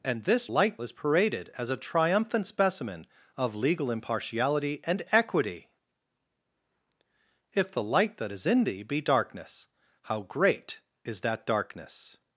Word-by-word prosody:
And 125 -4 -2
this 240 +4 +2
light 205 0 +2
is 120 - -6
paraded 170 +9 +1
as 120 -1 -5
a 130 - -1
triumphant 200 +6 +1
specimen 185 - -1 0.3
of 125 -4 -2
legal 140 +3 0
impartiality 125 +6 -1
and 175 +4 -1
equity! 225 +1 +2 1.8
"If 190 -1 +1
the 195 - -2
light 205 - +2
that 105 - -5
is 100 -2 -8
in 245 +1 +5
thee 100 - -3
be 145 +9 -3
darkness, - - 0 0.4
how 110 -1 -4
great 90 - +1 0.3
is - - -7
that - - -2
darkness!" - - -4
150 Hz, 135 wpm, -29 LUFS, -, 1.8 s, in